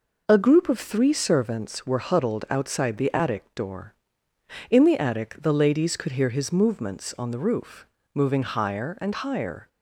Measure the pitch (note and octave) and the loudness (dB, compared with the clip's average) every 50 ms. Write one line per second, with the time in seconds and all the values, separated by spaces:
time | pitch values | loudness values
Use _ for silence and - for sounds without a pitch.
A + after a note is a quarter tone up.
0 | _ _ _ _ _ - G#3+ G#3 G3 B3 D4 F4 F4 - B3+ - - - - G3+ | _ _ _ _ _ 4 4 6 8 6 6 6 6 2 -4 -4 -4 -6 0 2
1 | B3 C#4 D4+ - - - F3 C#3 A#2 A2+ A2+ A2+ G#2+ - - - - C3 B2+ B2 | 2 2 2 0 0 2 2 2 2 -2 -4 -6 -6 -8 -10 -10 -4 -4 -4 -4
2 | - - F3+ E3+ B2+ A2+ A2 G#2+ - - - C3+ C3+ - - - C#3 A#2+ G#2+ G#2 | -2 0 0 0 0 0 -4 -4 -4 -4 -4 -4 -2 -4 -4 -2 -2 -2 -2 -2
3 | B2+ - - E3 E3+ C#3 A2 F#2+ _ _ _ - G#2+ F#2+ F#2+ F#2 F#2+ G#2 _ _ | -2 0 0 0 0 0 -2 -6 _ _ _ -8 -8 -8 -8 -12 -14 -16 _ _
4 | _ _ _ _ _ _ _ _ _ _ - - - - A3 B3 D4 F4 D#4+ - | _ _ _ _ _ _ _ _ _ _ -18 -18 -4 4 6 6 6 6 4 2
5 | D3+ B2 A2 A2 A2+ - - - - D#3+ D3 D3 D3 D3 D3 D3+ D#3+ E3+ - - | 0 -2 -2 -4 -6 -8 -10 -4 -2 0 2 4 2 2 2 2 0 -2 -4 -4
6 | - D#3+ B2+ C3 C3+ B2 A#2 C#3+ C#3 - E3+ F3+ G#3 A3+ G#3 - A2+ G2 F#2+ - | -6 -6 -2 0 0 0 0 -4 -4 -2 2 2 2 2 0 -2 -6 -8 -8 -8
7 | - - - - B2 A#2+ A#2+ A#2+ D3+ A3+ A#3 D3 - - - - - _ _ _ | -12 -14 -8 -6 -6 -6 -6 -4 -2 -2 -2 -4 -6 -10 -20 -20 -20 _ _ _
8 | _ _ _ D3 C#3+ C3+ C#3 C3+ B2+ - - A#2 G#2+ G2+ G2+ G2+ A#2 D#3 F3+ - | _ _ _ 0 0 2 2 0 -2 -2 -2 -2 -2 -2 -2 -4 -6 -8 -8 -6
9 | F3+ G3 G#3 - - C4+ C4+ F#3+ A#2 F#2 D#2 - - _ _ _ | -6 -6 -6 -4 -6 -4 -4 -4 -4 -6 -8 -12 -16 _ _ _